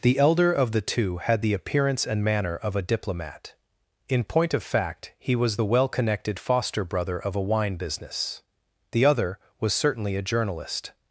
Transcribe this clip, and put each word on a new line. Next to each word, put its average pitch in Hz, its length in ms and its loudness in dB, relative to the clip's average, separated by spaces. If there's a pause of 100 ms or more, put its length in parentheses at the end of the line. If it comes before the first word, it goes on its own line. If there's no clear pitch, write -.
The 127 160 4
elder 165 340 4
of 135 200 2
the 110 100 2
two 95 360 -2
had 110 240 0
the 107 120 0
appearance 139 540 0
and 107 180 0
manner 104 320 0
of 98 180 -4
a 101 80 0
diplomat; 87 720 -4 (540)
in 123 160 2
point 165 300 2
of 120 80 -2
fact - 560 -2
he 127 180 0
was 117 220 0
the 110 100 2
well 123 240 2
connected 107 500 -2
foster 117 460 0
brother 90 340 -2
of 95 160 -4
a 101 60 0
wine 101 360 0
business. - 680 -8 (480)
The 117 140 4
other 113 340 2 (200)
was 107 140 0
certainly 110 420 0
a 98 60 0
journalist. 98 720 -4 (200)